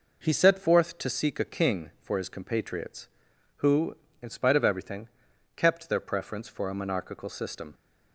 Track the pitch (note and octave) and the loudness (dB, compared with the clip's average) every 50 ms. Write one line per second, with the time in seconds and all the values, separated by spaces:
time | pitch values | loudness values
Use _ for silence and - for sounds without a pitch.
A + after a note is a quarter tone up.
0 | _ _ _ _ - D#3+ D3+ - - F#3+ F#3+ - - E3 E3+ E3+ D#3+ - - _ | _ _ _ _ -2 -2 2 6 6 6 6 6 2 6 6 6 4 2 -6 _
1 | - C3+ - - - D3 - - G#2+ - - - F3 C#3 G#2 F2 D#2+ D2+ - _ | -6 -6 -4 -2 -2 -2 0 -2 -6 -6 0 0 2 2 2 0 -6 -12 -16 _
2 | _ - G#2+ F#2+ F#2 - - F#2 F#2 - A#2 A2+ G2+ - - E2+ - - - - | _ -2 -2 -2 -2 -4 -10 -12 -6 -2 -2 -2 -2 -4 -6 -6 -6 -8 -12 -16
3 | - _ _ _ _ _ _ _ _ _ _ _ - C#3+ C#3+ D3+ E3 - - _ | -18 _ _ _ _ _ _ _ _ _ _ _ 2 4 4 4 2 -2 -6 _
4 | _ _ _ _ - A#2 - - - B2+ C#3+ D3 A#2+ G#2+ F#2+ F#2 - - G2+ G2+ | _ _ _ _ -12 -12 -6 0 2 2 4 4 4 2 0 0 -6 -8 -10 -10
5 | A2+ - _ _ _ _ _ _ _ _ _ - - E3 E3 - - - A2 G2 | -10 -16 _ _ _ _ _ _ _ _ _ 2 2 2 2 2 -4 -2 -2 -2
6 | - - - G2 F#2 - G#2+ G#2 A2 - - - G2+ F#2+ G2 G2+ G2 G2 F#2+ F#2 | -2 -2 -4 -4 -4 -4 -8 -10 -10 -10 -6 -6 -4 -4 -2 -4 -4 -2 -4 -4
7 | - - G2+ - - G2+ - - A2+ G2 - - E2 D2+ C#2+ _ _ _ _ _ | -4 -6 -12 -10 -10 -10 -6 -6 -8 -8 -8 -10 -12 -14 -14 _ _ _ _ _
8 | _ _ | _ _